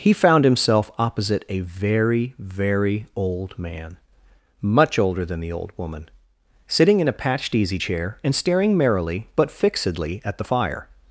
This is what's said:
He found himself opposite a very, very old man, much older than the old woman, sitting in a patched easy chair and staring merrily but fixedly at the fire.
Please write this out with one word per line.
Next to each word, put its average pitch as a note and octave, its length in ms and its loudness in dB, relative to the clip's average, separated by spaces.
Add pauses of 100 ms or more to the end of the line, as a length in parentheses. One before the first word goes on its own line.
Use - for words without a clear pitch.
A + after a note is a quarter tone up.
He G#3 120 6
found D#3+ 320 6
himself A#2 520 4
opposite G#2+ 500 -2
a F#2+ 120 -4
very, A2 800 0
very G2+ 640 -2 (100)
old F#2 440 -4
man, E2 400 -10 (600)
much B2 380 4
older F#2 280 2
than E2 160 -6
the E2 100 -6
old E2+ 260 -8
woman, D#2+ 320 -10 (580)
sitting G3+ 320 2
in E3 80 0
a C3 60 -2
patched - 400 -6
easy G2 240 0
chair F2+ 480 -6
and C#3+ 100 0
staring F#3+ 440 0
merrily G2 580 0
but D#3 160 2
fixedly F2+ 720 -2
at G2+ 140 -6
the - 80 -6
fire. G#2+ 480 -4 (200)